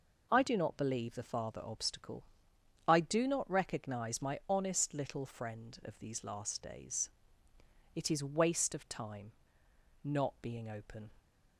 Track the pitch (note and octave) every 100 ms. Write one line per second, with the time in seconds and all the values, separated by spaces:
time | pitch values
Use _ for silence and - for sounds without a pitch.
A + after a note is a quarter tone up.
0 | _ _ _ B3 C4+ A3+ D#3+ - C#3+ B2+
1 | A#2 - - A#2+ A2+ - - A2 - -
2 | - A#2+ - - _ _ _ _ - E3
3 | D#3+ A3 C4 C#4 - F#3 F3 D3+ - B2
4 | A2+ A2+ C#3 C#3+ - G3 F#3+ F3+ - D3
5 | C#3 C#3+ C3+ - A#2 A2+ A2+ A#2 - -
6 | A2 A2+ G#2+ G#2 G2+ - B1+ B1 C2 -
7 | - _ - - - - - - - -
8 | - D3+ C#3 D3 E3 E3+ - D#3 - -
9 | G#2+ G#2 G#2 - _ _ _ - _ -
10 | C#3+ C#3+ C3+ - A#2+ A#2 A2 G#2+ - A2+
11 | G#2+ - _ _ _